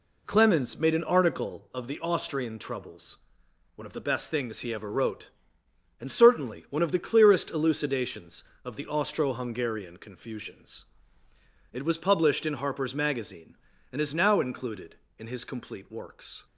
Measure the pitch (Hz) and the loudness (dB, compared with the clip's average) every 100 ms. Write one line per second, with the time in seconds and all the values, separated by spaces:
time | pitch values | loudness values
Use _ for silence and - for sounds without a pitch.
0 | _ _ - 208 220 165 123 - 160 160 | _ _ 0 4 6 4 0 0 2 2
1 | 165 180 175 135 107 90 - 127 120 147 | 2 4 4 0 -6 -8 -10 -10 -8 -6
2 | 170 170 - 139 120 107 - 110 87 85 | -2 -2 -2 -4 -6 -8 -8 -8 -10 -14
3 | - - _ _ _ _ _ - 107 117 | -14 -14 _ _ _ _ _ -16 -12 -8
4 | 123 131 - 151 123 107 123 110 104 117 | -2 0 0 -2 -2 -4 -4 -6 -4 0
5 | 127 95 - _ _ _ _ _ _ _ | -2 -2 -16 _ _ _ _ _ _ _
6 | 135 - 233 208 127 90 - 147 170 175 | -2 8 8 8 -6 -8 -6 0 0 0
7 | - 226 214 190 - 160 160 151 143 131 | 4 8 8 8 2 2 2 2 0 -2
8 | 123 104 85 - - _ 127 110 143 147 | -2 -6 -8 -12 -12 _ -10 -10 -4 -2
9 | 139 - 143 120 123 117 120 110 90 87 | -2 0 0 -2 -4 -2 -2 -4 -8 -14
10 | 113 90 113 110 - - - - - _ | -18 -16 -12 -10 -10 -12 -14 -14 -16 _
11 | _ _ _ _ _ _ _ 127 139 160 | _ _ _ _ _ _ _ -6 -2 -2
12 | 185 185 160 - 160 131 139 131 131 135 | 2 4 4 2 -2 -4 -4 -2 -4 -2
13 | 147 127 104 90 80 - _ _ _ 139 | -2 -2 -6 -10 -18 -20 _ _ _ -4
14 | 147 156 196 202 127 123 123 101 85 - | -2 2 4 4 0 -4 -8 -8 -12 -20
15 | _ _ 113 123 - 127 - 104 98 110 | _ _ -8 -4 -4 -6 -8 -12 -10 -12
16 | 87 - - - - | -12 -14 -12 -12 -14